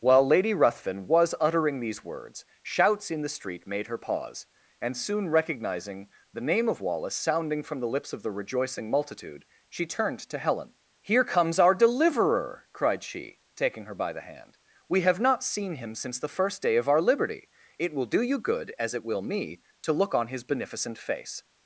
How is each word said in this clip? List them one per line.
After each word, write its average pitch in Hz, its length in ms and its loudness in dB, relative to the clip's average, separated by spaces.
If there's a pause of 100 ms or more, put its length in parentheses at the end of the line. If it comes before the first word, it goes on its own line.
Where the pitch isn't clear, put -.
While 131 240 8
Lady 190 300 4
Ruthven 98 500 2
was 165 340 4
uttering 156 400 2
these 113 240 -6
words, 65 400 -12 (200)
shouts 202 480 0
in 156 100 -4
the 147 80 -4
street - 380 -10
made 101 180 -4
her - 140 -8
pause; 69 480 -6 (340)
and 123 160 -4
soon 208 320 -4
recognizing 101 800 -2 (240)
the 113 80 -8
name 190 260 0
of 156 140 -2
Wallace 87 320 -2
sounding 156 480 -2
from 147 200 -8
the 120 60 -2
lips 131 240 -4
of 113 120 -10
the 110 80 -2
rejoicing 113 580 -4
multitude, 101 560 -4 (240)
she - 160 -4
turned 170 340 -4
to - 200 -8
Helen: 104 340 -2 (300)
"Here 240 200 4
comes 165 360 2
our 185 160 8
deliverer!" 226 1000 4
cried 104 300 0
she, 60 380 -12 (140)
taking 113 300 -2
her 104 80 -12
by 90 180 -2
the 78 140 -10
hand; 65 320 -18 (320)
"we 185 120 4
have 175 180 2
not 254 240 2
seen 196 320 -4
him 113 180 -8
since 123 240 -8
the - 160 -6
first 196 300 -2
day 117 140 4
of 120 120 2
our 147 100 6
liberty. 175 500 0 (280)
It 160 160 -2
will 135 140 -2
do 165 160 2
you 254 160 0
good, 90 400 -2
as 117 160 -2
it 113 100 -6
will 110 160 -2
me, 107 400 -6 (220)
to 160 100 0
look 185 220 0
on 117 140 0
his 123 140 -8
beneficent 113 540 -4
face!" - 460 -8 (220)